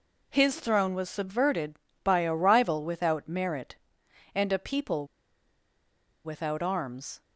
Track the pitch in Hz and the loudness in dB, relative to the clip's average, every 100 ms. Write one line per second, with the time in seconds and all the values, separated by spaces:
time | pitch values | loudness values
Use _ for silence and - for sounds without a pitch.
0 | _ _ _ - 277 262 226 214 190 185 | _ _ _ 2 2 2 0 2 2 -2
1 | 185 - 190 208 285 196 151 - _ _ | -6 -6 -4 0 0 0 -4 -8 _ _
2 | - 180 170 160 185 226 208 156 156 170 | 2 2 2 2 6 6 4 -2 -2 -2
3 | 165 156 - 180 185 147 - - _ _ | 0 0 -2 -4 -2 -4 -8 -18 _ _
4 | _ _ - 196 202 190 - 277 285 156 | _ _ -6 -4 0 -2 -2 -6 -2 -4
5 | 143 _ _ _ _ _ _ _ _ _ | -4 _ _ _ _ _ _ _ _ _
6 | _ _ 160 151 156 151 175 190 131 123 | _ _ -10 -6 -4 -2 0 -2 -4 -8
7 | - - _ | -12 -16 _